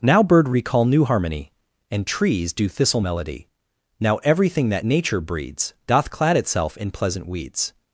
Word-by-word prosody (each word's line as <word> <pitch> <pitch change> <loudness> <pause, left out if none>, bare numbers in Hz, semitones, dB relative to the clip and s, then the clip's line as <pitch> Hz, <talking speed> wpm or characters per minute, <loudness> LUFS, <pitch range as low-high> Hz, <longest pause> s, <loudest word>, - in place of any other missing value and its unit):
Now 200 - +7
bird 170 -8 +6
recall 125 -1 +1
new 145 +5 +4
harmony, 85 - -2 0.4
And 100 -2 -4
trees 90 - 0
do 105 0 -1
thistle 125 +2 +1
melody; 85 -6 -6 0.5
Now 110 -1 +1
everything 155 - +2
that 100 +1 -2
nature 130 - 0
breeds, 80 -3 -5
Doth - - +2
clad - - +2
itself - - -1
in 100 -1 -7
pleasant 95 -2 -5
weeds. 90 -2 -4
110 Hz, 160 wpm, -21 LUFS, 90-145 Hz, 0.5 s, Now